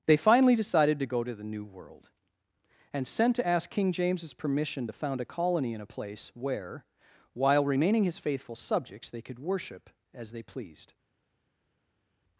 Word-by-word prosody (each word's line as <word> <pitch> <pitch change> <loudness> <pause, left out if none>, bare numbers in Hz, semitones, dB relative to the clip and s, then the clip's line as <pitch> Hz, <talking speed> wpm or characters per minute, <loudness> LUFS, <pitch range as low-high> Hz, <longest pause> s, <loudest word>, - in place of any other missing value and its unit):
They 155 -1 +7
finally 245 - +7
decided 155 -9 +3
to 135 - 0
go 120 -2 -2
to 120 0 -6
the 105 - -14
New 105 0 -7
World, 95 -3 -18 0.8
and 135 -3 -4
sent 235 +2 +2
to 245 -5 -1
ask 175 -1 +1
King 195 -3 +1
James's 180 -4 -2
permission 140 -2 -2
to 110 - -6
found 135 0 -4
a - - -3
colony 170 -8 -1
in 110 - -8
a 105 - -11
place 105 0 -9
where, 120 -7 -6 0.5
while 140 +3 +4
remaining 170 +11 +3
his 175 -3 -2
faithful 135 -5 -4
subjects, 120 - -4
they 115 -1 -10
could 125 -1 -13
worship 170 - -5 0.2
as 115 -1 -12
they 115 -1 -9
pleased. 100 - -13
140 Hz, 170 wpm, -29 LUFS, 120-175 Hz, 0.8 s, They